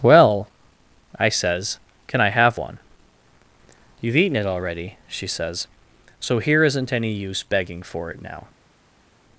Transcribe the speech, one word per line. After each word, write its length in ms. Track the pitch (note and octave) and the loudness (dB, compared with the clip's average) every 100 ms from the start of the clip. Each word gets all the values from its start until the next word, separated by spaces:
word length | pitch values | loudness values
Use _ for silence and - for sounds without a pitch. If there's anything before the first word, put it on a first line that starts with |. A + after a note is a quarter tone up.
"Well," 480 | A#2+ D#3+ B2+ G#2 G2+ _ _ _ _ _ _ - | 10 8 8 4 -6 _ _ _ _ _ _ -2
I 100 | A2 | -2
says, 480 | - F2+ F2 G2 - _ _ - | 0 -2 -4 -6 -12 _ _ -6
"can 140 | B2+ | 0
I 100 | G#2 | 2
have 260 | A#2 A#2+ | 4 4
one?" 240 | A2+ B1 - _ - _ _ _ _ _ _ - - _ _ | 2 -10 -12 _ -20 _ _ _ _ _ _ -20 -20 _ _
"You've 160 | A#2 | -2
eaten 220 | C3 G3 B2+ | 0 2 0
it 100 | G2+ | -2
already," 480 | F#2 F2+ E2+ F#2 - _ | -4 -6 -8 -10 -14 _
she 180 | - F#2+ | -12 -10
says, 400 | - E2 E2+ - _ _ _ - _ | -6 -6 -8 -12 _ _ _ -20 _
"so 180 | - A#2+ | -4 -2
here 240 | D3+ D#3 | 2 2
isn't 300 | D3+ C3+ B2+ | 2 0 -4
any 180 | A#2+ A2+ | -4 -4
use 340 | G2+ G2 F#2+ | -4 -6 -8
begging 380 | - G2 F2 F2 | -2 -2 -2 -10
for 300 | F2+ E2+ E2+ | -12 -10 -10
it 100 | D#2+ | -12
now." 240 | - D#2 - _ _ _ _ _ _ _ _ | -14 -16 -18 _ _ _ _ _ _ _ _